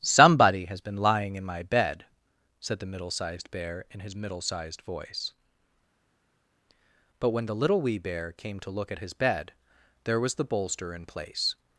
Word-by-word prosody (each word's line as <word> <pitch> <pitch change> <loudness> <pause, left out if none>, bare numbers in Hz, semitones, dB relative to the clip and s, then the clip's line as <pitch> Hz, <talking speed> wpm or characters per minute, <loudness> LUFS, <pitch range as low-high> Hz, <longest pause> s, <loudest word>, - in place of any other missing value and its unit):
"somebody 95 - +9
has 95 +1 -10
been 100 +1 -8
lying 105 -1 +2
in 95 - -8
my 85 -2 -7
bed!" 120 +8 +1 0.5
said - - -4
the 100 - -9
Middle 95 -2 -9
sized 85 +1 -5
Bear 85 -1 -8
in 105 - -14
his 100 0 -12
middle 100 -4 -8
sized 80 0 -5
voice. - - -7 1.9
But 120 - +2
when 115 0 -2
the 105 - -4
Little 200 - +3
Wee 120 -5 0
Bear 85 -3 -6
came 100 +2 -10
to 95 - -11
look 100 +1 -6
at - - -6
his - - -10
bed, - - 0 0.5
there 115 0 +1
was 125 +1 0
the 155 - -2
bolster 95 -6 -3
in 85 -1 -13
place - - -2
100 Hz, 180 wpm, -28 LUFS, 90-110 Hz, 1.9 s, somebody